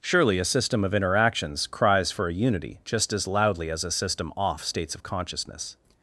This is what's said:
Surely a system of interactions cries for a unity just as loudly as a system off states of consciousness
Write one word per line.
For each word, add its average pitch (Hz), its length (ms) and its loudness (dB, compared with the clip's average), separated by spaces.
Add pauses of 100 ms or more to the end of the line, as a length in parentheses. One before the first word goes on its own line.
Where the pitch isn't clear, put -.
Surely 127 360 4
a 90 60 0
system 113 380 0
of 95 120 0
interactions 95 720 2
cries 98 440 4
for 95 160 -2
a 87 60 -2
unity 92 520 -2
just - 280 -2
as 98 140 -2
loudly 95 420 2
as 80 140 -4
a 85 80 -4
system 90 460 -4
off 92 260 0
states - 320 -4
of - 80 -14
consciousness - 760 -8 (260)